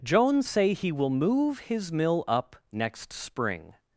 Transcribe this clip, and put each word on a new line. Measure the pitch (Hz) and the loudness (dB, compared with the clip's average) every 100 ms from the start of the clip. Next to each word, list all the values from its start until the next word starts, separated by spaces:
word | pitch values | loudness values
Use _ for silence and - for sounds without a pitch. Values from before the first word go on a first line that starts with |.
Jones | 120 196 254 285 262 | 4 4 6 2 2
say | 214 196 | 2 2
he | 196 185 | 2 -2
will | 147 135 | 0 0
move | 131 165 269 294 269 | 2 2 2 0 -4
his | - 226 180 | -6 -6 -4
mill | 160 160 170 - | -2 0 0 0
up | 120 - - _ | -2 -2 -20 _
next | 107 113 - - | -4 -4 -6 -18
spring. | - - - 113 87 82 - _ | -14 -12 -4 -4 -4 -10 -20 _